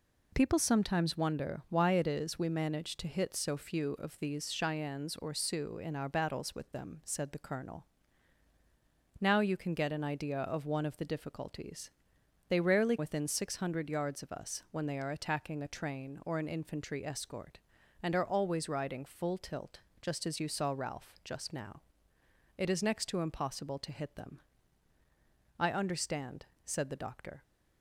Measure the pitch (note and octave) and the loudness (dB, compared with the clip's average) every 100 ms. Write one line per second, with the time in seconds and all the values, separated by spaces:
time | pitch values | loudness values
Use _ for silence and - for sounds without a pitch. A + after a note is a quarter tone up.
0 | _ _ _ - C4 E4 - A3+ G3 F3+ | _ _ _ 4 6 6 8 6 6 4
1 | E3 - D#3+ D3+ C#3+ - - E3+ F3 F#3 | 4 4 2 2 -2 -4 2 6 8 6
2 | D#3+ D3 D#3 - E3 D#3+ D#3 D3+ D#3+ - | 4 2 -2 0 2 2 2 0 -2 -6
3 | D#3+ F3+ F#3 - - D3 - E3 C#3+ C#3+ | -4 0 0 0 -2 -2 -2 0 0 -2
4 | D3 - D3 D3 - - E3 D#3 D3+ C#3 | -6 -4 -4 -2 -4 0 0 0 -2 -2
5 | D3+ - D#3 D3 - E3 C#3+ - - C#3+ | -4 -4 -4 -2 0 0 -2 -4 -4 -2
6 | C#3 D#3+ D#3 C3+ C#3 - - C3 - D#3+ | 0 0 0 -2 -4 -8 -8 -8 -8 -12
7 | - - C#3+ C#3+ - C3+ C3 - - _ | -6 -4 -4 -6 -8 -8 -6 -12 -14 _
8 | _ _ _ _ _ _ _ _ _ _ | _ _ _ _ _ _ _ _ _ _
9 | _ - G3 G#3 G#3 F#3 F#3 E3 D3 D3+ | _ 2 6 6 6 2 0 2 2 2
10 | C#3+ C#3+ D3 C#3 C3 D3+ D3 D3+ D3+ - | 0 0 0 0 0 -2 0 0 0 -2
11 | D#3 D#3 D3 - B2+ - - - - _ | -4 -2 -4 -8 -8 -8 -10 -10 -14 _
12 | _ _ _ _ _ F3 F3 F#3+ A3+ A#3 | _ _ _ _ _ 4 8 8 6 2
13 | D3+ D3+ D3 - G3 - F3+ E3 D3+ D3+ | 0 0 0 0 -2 -2 0 0 0 0
14 | C#3+ C#3 - - - - - D#3+ D3+ C#3 | 0 -4 -8 -10 -8 -10 -6 -2 -2 -2
15 | C3+ D3+ - D3+ - D3+ C#3+ - D3+ C3+ | -4 -4 -2 -2 -2 -6 -6 -4 -4 -4
16 | C3+ C#3 - D#3+ D#3 D#3+ D#3 D3+ - C#3 | -8 -8 -2 -2 0 -4 -4 -6 -4 -6
17 | D#3 C3+ - A#2+ - - _ _ - - | -4 -6 -8 -10 -12 -18 _ _ -20 -6
18 | F3 F3+ F3 G3 G3 E3 D#3 C#3 C#3 C3 | 0 0 2 2 2 0 0 -2 -2 -6
19 | C#3 - F3 F#3 - D3 - - _ - | -10 -4 -2 -2 -6 -8 -8 -16 _ -8
20 | - E3 E3+ D#3 D#3 - C#3+ C3+ B2 - | -6 -2 -4 -2 -4 0 -2 0 -4 -6
21 | - - - - - C#3+ G#2+ - _ _ | -14 -18 -10 -8 -6 -8 -8 -14 _ _
22 | _ _ _ _ _ - F#3 F#3 G#3 G#3+ | _ _ _ _ _ -2 0 2 2 0
23 | - F#3 D#3+ - C3+ - C#3+ C#3 - C#3 | -2 0 -2 0 -4 -2 -6 -6 -8 -6
24 | D3 - - D3 _ _ _ _ _ _ | -8 -8 -12 -14 _ _ _ _ _ _
25 | _ _ _ _ _ - E3+ F#3+ G3 E3+ | _ _ _ _ _ 0 2 2 0 0
26 | - D3+ B2+ - - _ - - C#3 C3+ | -2 -2 -4 -10 -16 _ -6 -2 -2 -4
27 | A#2+ - - C#3 _ _ _ _ | -8 -8 -14 -14 _ _ _ _